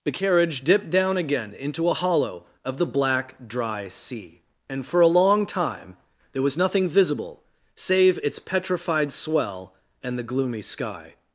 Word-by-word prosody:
The - - -1
carriage 170 -8 +1
dipped 200 +6 +3
down 190 0 +2
again 140 - -2
into 160 +5 -2
a - - +3
hollow 160 - -1 0.2
of 130 0 -4
the 175 - 0
black 130 -2 0
dry 110 -3 -5
sea, 90 -4 -5 0.3
and 135 -1 -6
for 175 +6 0
a 170 - +8
long 195 +4 +4
time 170 - -4 0.4
there 135 - -2
was 140 +3 +3
nothing 185 +1 +2
visible 195 - +1 0.4
save 185 -1 +4
its 145 - -2
petrified 180 -5 -1
swell 100 - -1 0.3
and 125 0 -4
the 120 - -5
gloomy 125 -2 -3
sky. - - -4
150 Hz, 160 wpm, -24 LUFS, 125-180 Hz, 0.4 s, a